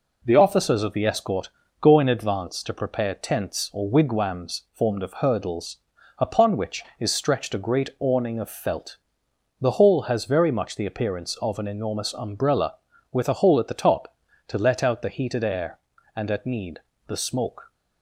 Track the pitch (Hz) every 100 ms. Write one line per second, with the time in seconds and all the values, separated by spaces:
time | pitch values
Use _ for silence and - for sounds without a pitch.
0 | _ _ 113 123 196 190 - 113 104 101
1 | 107 - - 95 - _ _ _ 151 151
2 | 131 117 104 98 87 - - - 104 -
3 | 104 92 - 135 95 - - 101 101 135
4 | 147 110 98 90 87 - _ - 113 101
5 | 92 - 139 110 90 85 - - _ _
6 | - - - - 226 147 90 - - _
7 | 110 - - 135 - 104 101 131 135 _
8 | 135 127 117 113 104 - 104 80 - -
9 | _ _ _ _ _ _ 127 120 202 170
10 | 127 117 - 147 170 113 90 - 101 -
11 | 113 90 85 - 117 104 104 104 110 107
12 | 101 - 107 104 139 123 76 - _ _
13 | _ 127 123 135 196 139 110 - 175 -
14 | - _ _ _ - 107 117 123 135 113
15 | 101 - 123 123 107 92 82 - _ _
16 | _ - 104 104 131 120 90 78 _ _
17 | - - - 127 104 - - _ _ _